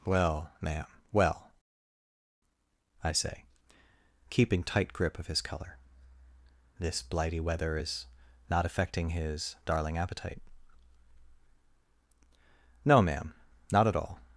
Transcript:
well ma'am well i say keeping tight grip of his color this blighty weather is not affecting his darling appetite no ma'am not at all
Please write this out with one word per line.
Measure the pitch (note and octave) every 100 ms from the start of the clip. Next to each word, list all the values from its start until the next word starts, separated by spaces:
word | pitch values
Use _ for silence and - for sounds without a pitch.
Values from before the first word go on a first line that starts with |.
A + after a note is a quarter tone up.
well | - F#2+ E2+ D#2 D#2 -
ma'am | E2+ D2+ - - _
well | G#2 F2 - - _ _ _ _ _ _ _ _ _ _ _ _ _ _ _
i | E2
say | D2+ - - - _ _ - _ _ _ _ -
keeping | - A#2+ F#2
tight | - G#2 F#2
grip | - E2+ -
of | E2
his | -
color | - - - - - - - - - - - _ _ -
this | E2 -
blighty | - E2+ D#2+ E2
weather | E2 E2 D#2+ D#2
is | D2 - - - - - -
not | F2 E2+
affecting | - F#2 - E2
his | E2+ D#2 D2+ - - -
darling | D#2+ D#2 E2
appetite | F2 - - - - - - - - - - - - - - _ _ _ _ _ _ _ - _ - - - - C#3+
no | C#3
ma'am | F2+ C#2+ - - - - -
not | G2 A2
at | D#2+
all | D#2 - -